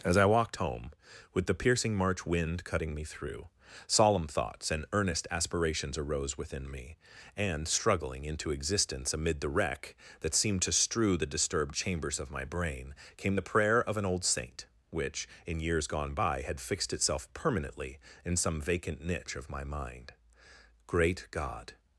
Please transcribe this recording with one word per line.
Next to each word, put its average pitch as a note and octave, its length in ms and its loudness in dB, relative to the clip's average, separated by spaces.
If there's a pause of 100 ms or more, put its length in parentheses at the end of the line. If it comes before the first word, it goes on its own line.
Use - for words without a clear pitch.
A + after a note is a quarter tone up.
As F2+ 140 6
I G2+ 80 10
walked A2 320 4
home, A#1+ 360 -4 (420)
with F2+ 140 2
the G2 80 2
piercing A#2 380 2
March F#2 320 2
wind E2+ 380 0
cutting D#2+ 320 -2
me D#2 80 -6
through, - 460 -10 (360)
solemn G2+ 440 6
thoughts - 420 -2
and D#2 220 -2
earnest G2 360 2
aspirations D#2+ 680 0
arose C#2+ 400 -2
within C#2+ 340 -8
me, C2 240 -12 (400)
and, E2 320 -2
struggling C#2+ 560 0
into D#2 280 -4
existence C#2+ 600 0
amid D#2 280 0
the D2+ 80 -2
wreck D2 480 -2 (240)
that - 140 -2
seemed G2 260 2
to - 120 0
strew G#2+ 440 4
the D#2+ 100 0
disturbed D2 480 0
chambers D2+ 460 -2
of C#2 100 -8
my C2+ 140 -6
brain, C#2+ 500 -4 (240)
came G2 200 0
the F#2+ 60 2
prayer A2 400 4
of G#2 160 -2
an G2+ 80 -2
old F#2 200 0
saint, - 420 -2 (220)
which, C#2+ 400 -4 (180)
in D#2+ 140 -2
years D#2+ 260 0
gone D2 260 -4
by, D2 280 0
had E2 180 -6
fixed - 340 -4
itself - 400 0
permanently C#2+ 680 -4 (260)
in F2 100 2
some D#2+ 260 0
vacant E2 400 -2
niche E2+ 360 -4
of B1 120 -10
my C#2+ 140 -6
mind: B1 500 -8 (720)
"Great F2 440 4
God! B1 440 -6 (240)